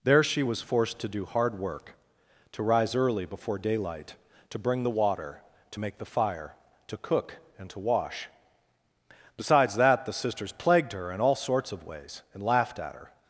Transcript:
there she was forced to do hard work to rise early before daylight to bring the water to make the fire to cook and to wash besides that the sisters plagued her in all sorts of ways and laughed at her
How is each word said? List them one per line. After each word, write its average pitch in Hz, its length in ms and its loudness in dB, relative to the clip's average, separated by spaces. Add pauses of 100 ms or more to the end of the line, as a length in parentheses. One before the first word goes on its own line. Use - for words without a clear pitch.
there 143 200 8
she 147 200 0
was 117 200 0
forced 117 380 0
to 120 80 -4
do 101 180 -6
hard 117 340 0
work 85 360 -8 (580)
to 110 100 -6
rise 113 320 2
early 120 300 2
before 98 320 -6
daylight 92 580 -4 (340)
to - 80 -10
bring 123 260 -2
the 123 80 0
water 98 520 -2 (300)
to - 80 -8
make 104 200 -6
the 107 80 -10
fire 87 480 -2 (340)
to 104 100 -8
cook - 400 -2 (200)
and 95 120 -14
to 101 100 -12
wash 98 480 -2 (1080)
besides 131 400 4
that 123 300 6
the 107 60 -6
sisters - 400 -6
plagued 170 400 2
her 90 180 -6
in 95 100 -6
all 131 160 4
sorts 131 360 -2
of 87 120 -10
ways 78 380 -14 (120)
and 101 80 -12
laughed 117 360 2
at 73 160 -8
her - 180 -20 (180)